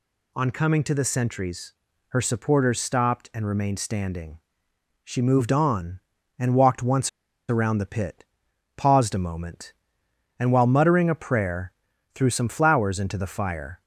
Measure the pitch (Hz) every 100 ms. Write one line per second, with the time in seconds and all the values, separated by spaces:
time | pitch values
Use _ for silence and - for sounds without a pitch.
0 | _ _ _ 127 127 - 156 156 143 143
1 | 131 131 117 - 92 87 - _ _ _
2 | _ 127 - 120 - 147 127 117 - 127
3 | 120 120 - 113 104 101 101 98 - 107
4 | 95 87 80 80 _ _ _ _ _ _
5 | - - 123 135 110 135 156 104 85 92
6 | _ _ _ - 127 127 131 127 120 135
7 | - _ _ _ - 117 110 110 98 117
8 | 90 - _ _ _ _ _ - 139 139
9 | 113 98 87 82 85 - - _ _ _
10 | _ _ _ _ 123 127 123 135 160 175
11 | 170 160 - 120 95 87 90 _ _ _
12 | _ - 131 - 117 - 156 147 101 95
13 | 95 98 92 - 98 82 69 90